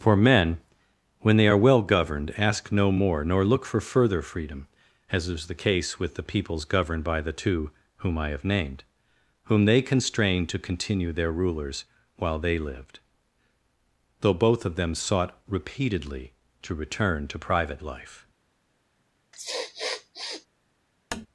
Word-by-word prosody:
For 110 -1 +6
men, 100 -7 +6 0.6
when 110 0 +5
they 110 -1 +7
are 105 - +7
well 125 +3 +7
governed, 80 -7 +1
ask 105 0 0
no 100 -1 +3
more, 95 -5 +1
nor 95 +4 +2
look 130 +6 +2
for 115 - -1
further 110 -7 +2
freedom; 75 -5 -10 0.4
as 90 -2 -1
is 80 -3 -6
the 95 - -9
case 90 0 -1
with - - -5
the - - -7
peoples 80 -2 -4
governed 85 -3 -1
by 80 0 -1
the 80 +1 -5
two 80 -4 -2 0.3
whom 85 -4 -3
I 75 -1 -3
have 75 0 -8
named, 90 -9 -2 0.6
whom 105 -2 +4
they 120 +5 +6
constrained 105 -9 +1
to - - -3
continue 90 -1 -3
their 80 0 -1
rulers 80 -5 -3 0.3
while 80 -1 -3
they 85 0 0
lived, 65 -4 -10 1.2
though - - +4
both 115 0 +3
of 95 -5 -3
them 85 -3 -2
sought 90 +2 -1
repeatedly 85 - -5 0.3
to - - -7
return 75 0 -2
to - - -9
private - - -2
life. - - -14
90 Hz, 145 wpm, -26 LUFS, 80-105 Hz, 1.2 s, they